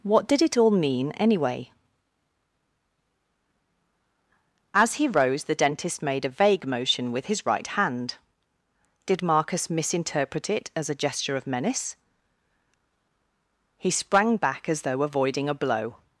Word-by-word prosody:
What 210 0 +3
did 285 +5 +3
it 320 -6 +3
all 225 -1 +7
mean, 145 -7 +1
anyway? 190 - 0 3.0
As 215 +3 +5
he 300 +1 +1
rose 135 - +2
the 155 - -2
dentist 150 +4 0
made 135 -2 -2
a - - -1
vague 195 +5 +3
motion 125 -1 0
with 125 +3 -4
his 215 -1 -3
right - - 0
hand. 125 -12 -2 0.9
Did 190 -2 0
Marcus 165 +1 +1
misinterpret 160 -1 -2
it 210 - -3
as 160 -2 -4
a 150 - -3
gesture 140 0 -2
of 135 - -5
menace? 135 - -3 1.8
He 185 - -2
sprang 205 +7 +3
back 140 -5 -2
as 160 -1 -1
though 135 +1 -1
avoiding 140 0 -1
a - - 0
blow. 120 -6 -3
155 Hz, 135 wpm, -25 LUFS, 135-200 Hz, 3.0 s, all